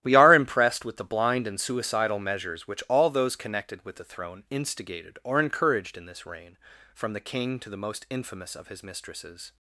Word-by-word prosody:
We 130 +1 +3
are 150 +5 +12
impressed 125 -5 +4
with 115 -2 -10
the - - -8
blind 120 +3 -1
and 100 -3 -5
suicidal 110 -4 -2
measures 95 -4 -6
which 100 - -8
all 155 +6 +4
those 130 -2 0
connected 105 -1 -8
with - - -14
the - - -14
throne 90 +2 -13
instigated 140 -11 -8
or 130 +4 0
encouraged 155 -2 0
in 85 - -16
this 90 0 -16
reign, 85 +2 -16 0.4
from 110 - -6
the 105 - -7
King 125 +3 -6
to 110 - -15
the 100 - -11
most 105 +1 -9
infamous 125 -9 -9
of - - -17
his - - -14
mistresses. 85 0 -13
110 Hz, 195 wpm, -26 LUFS, 95-130 Hz, 0.4 s, are